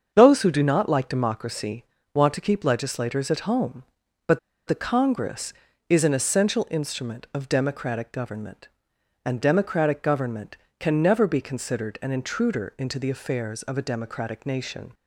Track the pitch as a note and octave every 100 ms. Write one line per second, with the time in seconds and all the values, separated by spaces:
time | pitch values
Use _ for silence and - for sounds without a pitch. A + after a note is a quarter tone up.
0 | _ - B3+ C#4+ F#3 D3 C#3+ D3 G#3+ C#3+
1 | - B2+ A#2+ A2 A#2 - G#2 A2+ _ _
2 | _ C#3+ D3 - - G3+ D3 A#2+ C3+ -
3 | A#2+ C#3 C3+ D#3 F#3 B3+ D#3+ B2 - _
4 | _ _ - A#2+ _ _ - - - B3
5 | C4+ B3 G2+ - - - _ _ _ E3+
6 | D#3 C3+ - G3 G3+ A#3 - D#3+ D3 -
7 | A#2+ A2+ - C#3+ C3+ C3+ C#3 - C3 A#2
8 | A#2 - A#2+ G#2+ G#2+ - - _ _ _
9 | _ _ C3 B2 C#3+ F3 G3 E3+ D3+ D3
10 | D3+ C#3+ B2+ A2 G2+ - _ _ E3 D3+
11 | E3 A3 G#3 D3 - B2+ - A#2+ A2 -
12 | C3+ C3 B2+ - A#3 D3 F#2+ - C3 C3
13 | C3 C3 - B2+ A2 A2 - C3+ C3 A#2
14 | A2+ - A2+ A2+ C#3 C3 - - - -